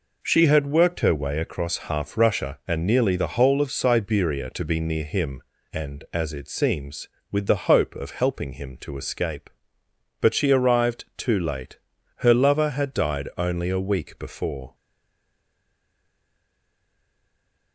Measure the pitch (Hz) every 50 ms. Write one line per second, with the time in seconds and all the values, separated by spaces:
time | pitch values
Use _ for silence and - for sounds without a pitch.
0 | _ _ _ _ _ - - 165 165 143 147 151 143 143 143 160 175 175 175 -
1 | - 95 82 73 71 69 73 78 82 - - - 85 82 - - - - 80 76
2 | 73 - - 110 113 113 101 - 76 69 69 - _ - 85 80 82 95 117 127
3 | 117 101 92 87 87 80 - - 127 135 139 139 147 135 - - - 127 120 117
4 | 104 - 110 101 92 80 73 69 65 65 - - 82 76 82 80 80 80 80 80
5 | 78 78 - 98 82 71 67 - _ _ _ _ _ _ - 78 76 71 71 73
6 | - _ - 87 82 76 78 71 69 - - - 143 131 92 73 69 71 71 -
7 | - _ _ _ _ _ - 101 101 101 104 95 - - 156 110 80 - - -
8 | 69 - - - 139 139 - - 78 69 65 67 71 65 65 - - - 69 67
9 | - - - - 90 82 78 71 _ - _ _ _ _ _ _ _ _ _ _
10 | _ _ _ _ - 113 - - - 139 135 131 127 123 123 120 120 120 120 -
11 | - _ _ - - - 110 95 85 78 69 67 65 _ - _ _ _ _ _
12 | _ _ _ _ - 120 117 120 131 143 143 151 156 151 127 143 139 135 - -
13 | 82 76 73 71 71 - - - 90 90 87 87 87 90 92 92 95 95 101 90
14 | - - - _ - - - - 90 82 73 67 65 65 _ _ _ _ _ _
15 | _ _ _ _ _ _ _ _ _ _ _ _ _ _ _ _ _ _ _ _
16 | _ _ _ _ _ _ _ _ _ _ _ _ _ _ _ _ _ _ _ _
17 | _ _ _ _ _ _ _ _ _ _ _ _ _ _